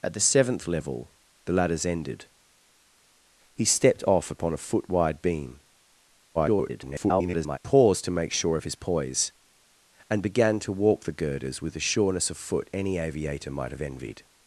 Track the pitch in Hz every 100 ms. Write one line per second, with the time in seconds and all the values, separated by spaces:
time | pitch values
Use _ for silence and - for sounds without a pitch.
0 | 92 104 - 139 127 110 - 82 73 60
1 | 62 _ _ _ - 90 87 82 87 85
2 | 69 58 - _ _ _ _ _ _ _
3 | _ _ _ _ _ - 110 - 135 -
4 | - 92 - - 85 78 - 107 - 90
5 | 80 76 90 80 65 67 _ _ _ _
6 | _ _ _ 82 76 101 - 57 65 71
7 | 101 92 90 85 73 67 - 139 117 92
8 | - 87 80 - 87 80 78 - - 85
9 | 64 65 - _ _ _ _ _ _ _
10 | - 107 98 110 110 107 - 95 104 101
11 | - 78 78 69 65 - 85 80 - 113
12 | 98 92 - 82 - 87 - 98 98 90
13 | 82 73 76 71 - 69 64 67 71 65
14 | 60 53 - _